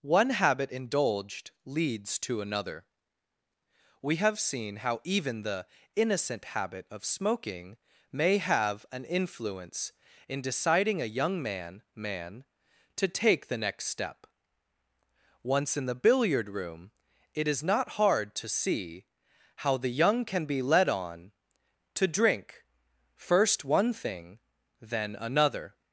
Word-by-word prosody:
One 180 - +5
habit 140 - +3
indulged 125 -6 -2
leads 130 -8 -2
to 120 -4 -3
another. 105 -1 -5 1.2
We 145 +3 +1
have 215 +4 +2
seen 115 - -2
how 120 0 -2
even 140 - -1
the 100 -4 -5 0.3
"innocent" 215 -4 +1
habit - - -6
of - - -13
smoking 105 - -2 0.3
may 170 +9 +3
have 110 - +1
an 130 0 -7
influence 115 - -4 0.4
in 135 +1 -4
deciding 165 +9 +2
a 110 -1 -5
young 160 +5 0
man 95 -1 -6
man 105 +2 -7 0.5
to 195 -2 +1
take 190 -4 +3
the 125 - -2
next 105 -3 -3
step. - - -5 1.2
Once 140 +3 +1
in 140 - -2
the 125 -1 -3
billiard 155 - +4
room 90 -1 -8 0.4
it 155 0 0
is 145 -2 +1
not 195 +5 0
hard 105 - +3
to - - -4
see 85 +1 -2 0.5
how 135 -2 +1
the 130 0 -2
young 190 - +4
can 185 -7 -2
be 140 -3 -2
led 160 +8 +6
on 90 +1 -4 0.6
to 190 - +3
drink, 195 - +1 0.5
first 185 -2 +4
one 200 - +3
thing, 90 - -8 0.4
then 110 -2 -4
another. 145 +6 +1
130 Hz, 130 wpm, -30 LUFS, -, 1.2 s, led